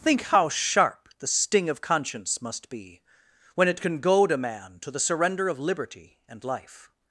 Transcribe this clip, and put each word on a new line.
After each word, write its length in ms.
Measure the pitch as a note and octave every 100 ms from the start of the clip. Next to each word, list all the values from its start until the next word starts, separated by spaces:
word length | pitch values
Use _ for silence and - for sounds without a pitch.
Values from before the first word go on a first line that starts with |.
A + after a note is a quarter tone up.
Think 220 | D#4+ C#4
how 260 | - G#3 D#3+
sharp 600 | - - G3+ E3+ - _ _
the 80 | C3
sting 420 | - - G#3 E3+
of 120 | C#3
conscience 600 | - D#3+ C3 A#2 F#2 -
must 280 | A#2 - -
be 320 | A#2 F#2+ F2 _ _ _ _ _
when 120 | - F3+
it 140 | F3
can 180 | F3+ D#3
goad 320 | F3 F#3+ G3
a 60 | C#3+
man 420 | B2 G#2+ F#2 F2+
to 100 | -
the 80 | C3+
surrender 480 | - D#3+ F3 F#3+ F#3+
of 120 | C3+
liberty 600 | D3+ F3 A#2 F#2 E2 _ _
and 160 | A2+
life.' 480 | B2 B2 - - - _ _